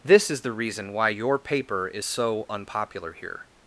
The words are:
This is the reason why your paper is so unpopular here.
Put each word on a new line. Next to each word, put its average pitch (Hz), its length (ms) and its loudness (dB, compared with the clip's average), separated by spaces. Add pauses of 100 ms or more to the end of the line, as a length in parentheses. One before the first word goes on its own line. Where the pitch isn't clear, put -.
This 196 280 8
is 135 100 -4
the 123 100 -4
reason 107 420 -6
why 110 160 2
your 113 300 0
paper 107 500 -2
is 101 180 -6
so 113 460 -2
unpopular 101 640 -6
here. 85 340 -14 (180)